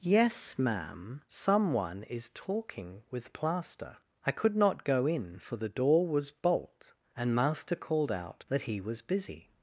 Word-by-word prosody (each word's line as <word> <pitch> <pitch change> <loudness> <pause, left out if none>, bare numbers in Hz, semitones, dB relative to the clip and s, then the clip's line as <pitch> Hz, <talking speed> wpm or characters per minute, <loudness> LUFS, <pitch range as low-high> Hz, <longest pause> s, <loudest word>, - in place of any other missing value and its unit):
"Yes, 220 +6 +4
ma'am, 110 - -2
some 200 -4 +3
one 95 -4 -1
is 120 +1 -6
talking 115 - -6
with 125 0 -7
plaster. 165 +3 -3 0.3
I - - +4
could 220 -1 +2
not 205 -2 +4
go 135 -2 +3
in, 115 - -1
for 120 +5 -8
the 110 0 -3
door 145 - +5
was 145 -3 0
bolt, 175 +4 -1 0.2
and 120 -1 +1
master 150 +7 +2
called 155 -3 0
out 90 -2 -6
that 140 +1 0
he 110 -5 -4
was 110 +4 -4
busy." 190 - -4
135 Hz, 160 wpm, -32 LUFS, 115-175 Hz, 0.3 s, door